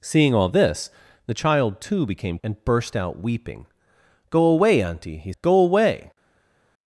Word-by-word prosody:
Seeing 150 Hz, -5 st, +3 dB
all 95 Hz, -5 st, +2 dB
this, -, -, +1 dB, 0.4 s
the 115 Hz, -, -5 dB
child, 135 Hz, -, 0 dB
too, 195 Hz, -8 st, -2 dB
became 90 Hz, -4 st, -7 dB
and 110 Hz, -1 st, -9 dB
burst 120 Hz, -1 st, -1 dB
out 90 Hz, -3 st, -6 dB
weeping: 115 Hz, +1 st, -8 dB, 0.6 s
"Go 165 Hz, +1 st, +3 dB
away, 165 Hz, -, +4 dB
Auntie," 85 Hz, -2 st, -9 dB
he 95 Hz, -, -12 dB
"go 175 Hz, +2 st, +2 dB
away!" 190 Hz, +3 st, +3 dB
120 Hz, 145 wpm, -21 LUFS, 95-165 Hz, 0.6 s, away